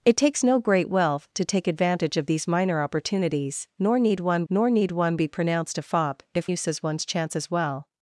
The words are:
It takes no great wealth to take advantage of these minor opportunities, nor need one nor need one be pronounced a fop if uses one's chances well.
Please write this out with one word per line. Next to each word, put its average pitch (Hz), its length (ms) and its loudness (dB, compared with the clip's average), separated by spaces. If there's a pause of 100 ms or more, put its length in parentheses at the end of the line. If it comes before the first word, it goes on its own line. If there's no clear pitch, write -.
It 233 140 4
takes 285 260 2
no 254 160 4
great 196 300 2
wealth 160 460 0
to 185 100 -2
take 190 220 -2
advantage 175 500 0
of 151 80 -2
these 156 220 -2
minor 175 340 0
opportunities, 147 840 -2 (100)
nor 220 220 2
need 214 200 2
one 175 280 0
nor 214 220 2
need 208 200 2
one 170 260 0
be 156 120 0
pronounced 170 480 -2
a 156 60 -4
fop 156 400 -2 (100)
if 175 180 -4
uses 170 360 -4
one's 156 220 -4
chances 160 460 -4
well. 147 380 -4 (180)